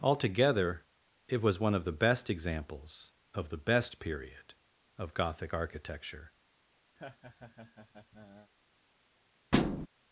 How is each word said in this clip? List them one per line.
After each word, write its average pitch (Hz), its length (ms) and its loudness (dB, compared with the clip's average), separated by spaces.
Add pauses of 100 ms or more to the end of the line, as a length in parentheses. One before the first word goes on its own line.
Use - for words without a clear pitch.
Altogether 117 840 2 (400)
it 120 160 -2
was 98 160 4
one 104 160 4
of 85 100 0
the 90 60 0
best 113 380 2
examples 80 840 -6 (220)
of 82 140 -4
the 82 80 -6
best 117 420 2
period - 560 -8 (420)
of 85 160 -8
Gothic 82 400 -4
Architecture." 80 800 -8 (3750)